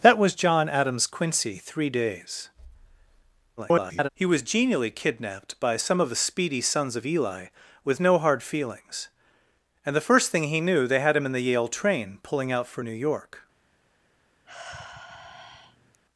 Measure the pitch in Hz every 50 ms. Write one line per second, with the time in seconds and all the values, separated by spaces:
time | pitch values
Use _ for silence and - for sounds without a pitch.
0 | - 233 233 214 202 190 185 - - 175 165 160 156 156 143 139 139 131 127 120
1 | - - - - 175 165 160 - - 117 98 87 - - - 160 151 143 127 123
2 | 117 110 95 85 - - - - - - _ - - - - - - _ - _
3 | _ _ _ _ _ _ _ _ _ _ _ 117 107 - 170 196 190 180 160 180
4 | - 139 _ - 190 180 175 143 120 - - 220 247 262 214 139 120 107 - -
5 | - 160 127 110 117 104 95 98 - - - _ - 123 113 107 - - 185 180
6 | 175 127 120 - - - - - 180 165 139 123 117 - - 151 143 131 117 120
7 | 110 139 165 170 127 101 92 92 92 - _ - - - - - _ 139 131 131
8 | 180 180 185 165 156 160 139 120 - - - 151 139 120 98 - _ - - -
9 | - - _ _ _ _ _ _ _ _ _ _ _ _ _ _ _ 147 143 151
10 | - - 240 254 - - - 170 156 143 156 160 165 180 185 151 127 120 131 131
11 | 139 151 151 147 143 135 131 127 123 127 123 120 117 107 - - - 202 190 135
12 | 104 95 98 - - - 147 139 131 127 127 123 120 - - - 123 117 113 110
13 | 131 151 139 101 - _ - - - _ _ _ _ _ _ _ _ _ _ _
14 | _ _ _ _ _ _ _ _ _ - - - - - - - - - - -
15 | - - - - - - - - - - - - - - _ _ _ _ _ _
16 | _ _ _